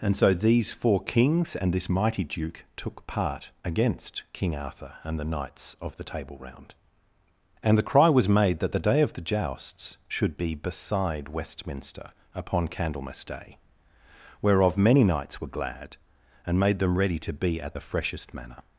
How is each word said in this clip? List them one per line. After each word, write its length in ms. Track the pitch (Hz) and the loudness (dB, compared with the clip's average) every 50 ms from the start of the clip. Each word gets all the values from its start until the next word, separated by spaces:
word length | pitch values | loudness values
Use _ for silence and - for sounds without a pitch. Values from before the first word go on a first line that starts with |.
And 160 | - 101 98 | 2 0 2
so 160 | - 113 98 95 | 6 6 4 4
these 400 | 87 104 113 117 120 110 - - | 4 4 4 4 4 2 -2 -6
four 280 | - - 120 101 90 | 0 2 2 2 2
kings 540 | - - - 117 120 143 160 170 170 - - | 0 2 2 4 4 4 4 2 0 -2 -4
and 180 | - 95 92 85 | -2 0 0 0
this 140 | 92 - | 0 0
mighty 360 | - 90 92 104 113 110 - 87 | 0 0 2 2 0 0 -2 -4
duke 420 | - - - 78 82 - - - _ _ | -4 -4 -6 -6 -6 -6 -12 -20 _ _
took 300 | - - 110 - - - | -10 -10 -10 -10 -10 -16
part 460 | - - 110 95 78 69 67 - - _ _ - | -8 -4 -2 -2 -2 -4 -6 -12 -18 _ _ -6
against 600 | 85 82 95 120 120 87 - - - _ - - _ - | -4 0 2 2 2 0 -2 -8 -10 _ -10 -14 _ -6
King 220 | - 98 87 78 | -2 -2 -2 -2
Arthur 380 | 71 73 67 - - 69 69 - - - | -2 -6 -8 -10 -12 -16 -16 -16 -12 -8
and 160 | 80 80 78 | -6 -4 -4
the 100 | 76 78 | -4 -4
knights 480 | 80 73 69 64 _ - - - - _ | -4 -4 -6 -8 _ -10 -10 -10 -8 _
of 160 | 82 80 - | -10 -10 -8
the 80 | - - | -10 -12
Table 340 | - - 78 69 69 73 65 | -8 -8 -8 -8 -10 -12 -14
Round. 340 | 65 65 65 - - - - _ _ _ _ _ _ _ _ _ _ _ _ _ _ _ _ _ | -14 -14 -14 -16 -20 -20 -20 _ _ _ _ _ _ _ _ _ _ _ _ _ _ _ _ _
And 160 | - 113 107 | 2 4 4
the 120 | 107 104 - | 4 2 4
cry 200 | - 135 156 170 | 4 6 6 8
was 180 | 147 131 101 | 6 4 4
made 320 | 98 101 104 104 95 90 80 | 6 4 4 4 4 2 0
that 120 | 98 90 | -2 -2
the 80 | - 92 | -2 0
day 220 | 80 104 120 147 | 2 2 2 2
of 120 | 151 117 - | 2 0 -2
the 80 | - | -8
jousts 760 | 85 - 107 104 92 71 65 - - - - - - - - _ _ | -4 -2 -2 -2 -2 -4 -4 -6 -10 -12 -10 -10 -10 -10 -10 _ _
should 300 | _ - - 107 87 78 | _ -4 -2 -2 -2 0
be 180 | - 87 82 80 | -2 -4 -4 -2
beside 720 | 76 - 92 - - - - 107 98 95 85 80 76 71 73 | -4 -6 -4 -2 -2 -2 0 0 0 0 0 -2 -4 -6 -6
Westminster 840 | 76 80 73 - - - - 87 71 67 62 - - - - - _ _ _ _ _ | -6 -6 -6 -6 -8 -8 -8 -8 -8 -6 -8 -8 -10 -10 -14 -16 _ _ _ _ _
upon 340 | 95 92 - - 90 85 | -10 -6 -2 0 0 0
Candlemas 560 | 82 - - 87 80 71 69 67 65 64 - - | 0 -2 -2 -2 -2 -2 -4 -8 -8 -8 -8 -8
Day, 360 | - - - - - - _ _ _ _ _ _ _ _ _ _ _ - - - - - _ | -8 -10 -10 -12 -18 -20 _ _ _ _ _ _ _ _ _ _ _ -20 -20 -20 -20 -12 _
whereof 340 | - 104 101 95 95 90 - | 2 4 6 6 6 6 6
many 280 | 101 98 110 131 143 120 | 6 6 6 8 6 6
knights 360 | 92 80 73 69 - - - | 6 4 0 -2 -8 -10 -10
were 80 | 78 | -10
glad, 500 | 69 - 76 69 64 62 - 71 71 - _ _ _ _ _ _ _ _ _ _ | -8 -6 -6 -6 -6 -6 -10 -14 -16 -16 _ _ _ _ _ _ _ _ _ _
and 120 | 90 87 92 | 0 2 4
made 200 | 98 101 101 90 | 4 2 2 2
them 180 | 95 90 90 | 2 2 2
ready 220 | 92 98 98 87 80 | 2 2 0 0 -2
to 140 | - - 78 | -4 -6 -4
be 280 | - 92 90 82 80 | -2 -2 -2 -2 -2
at 140 | 73 73 | -4 -6
the 80 | - 71 | -8 -10
freshest 520 | - - - 85 - - - 80 - - | -8 -4 -4 -4 -2 -4 -6 -6 -8 -8
manner. 320 | - 67 60 60 62 - _ _ _ | -10 -12 -12 -12 -16 -18 _ _ _